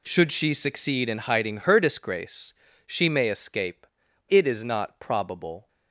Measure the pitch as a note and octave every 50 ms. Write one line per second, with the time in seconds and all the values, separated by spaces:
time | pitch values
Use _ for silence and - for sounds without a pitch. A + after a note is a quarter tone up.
0 | _ - - F3+ F3 D3+ - - D#3+ D#3 C#3+ - - C#3+ - - - D3+ C#3 B2+
1 | B2 A2+ A2 A2 - C3 A#2+ A2+ G#2+ A2 G#2 G#2 - F3+ G3+ A3 F3+ D3 - -
2 | - - F#2 E2+ F2 - - - - - _ _ _ _ _ _ _ - - -
3 | F3 E3 D3+ C#3 B2 A2 G2+ - - - - G#2+ F#2+ F2+ - _ - _ _ _
4 | _ _ _ _ _ _ F#3+ G3 F3 C#3 A#2+ G#2+ A2+ A#2+ A#2 G#2+ G2+ - _ _
5 | - - B2 G#2 G2 F2+ F#2+ F2 F2 E2 E2 F#2+ A2 _ _ _ _ _